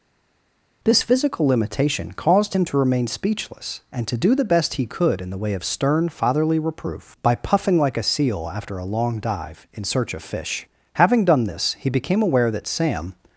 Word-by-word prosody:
This 225 0 +5
physical 255 - +2
limitation 135 +4 0
caused 195 +5 +2
him 190 -1 +2
to 140 -5 -2
remain 130 -3 +2
speechless 200 - -4
and 120 -3 -4
to 115 - -2
do 200 - +3
the 275 - +1
best 170 - +2
he 130 - -2
could 160 - 0
in 90 0 -8
the 95 - -7
way 105 0 -2
of 95 -2 -6
stern 155 +5 +1
fatherly 155 0 +1
reproof 160 0 -7
by 120 - +5
puffing 195 +4 +2
like 140 -5 +1
a 115 - -2
seal 105 - 0
after 100 -2 -7
a 90 - -7
long 115 +4 -2
dive 80 -7 -6
in 105 - -10
search 100 - -1
of - - -9
fish. - - -6 0.3
Having 210 +7 +5
done 155 -10 +4
this, - - -1
he 135 - -1
became 150 - 0
aware 125 - +3
that 105 - -6
Sam 130 - -2
135 Hz, 195 wpm, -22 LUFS, 110-170 Hz, 0.3 s, This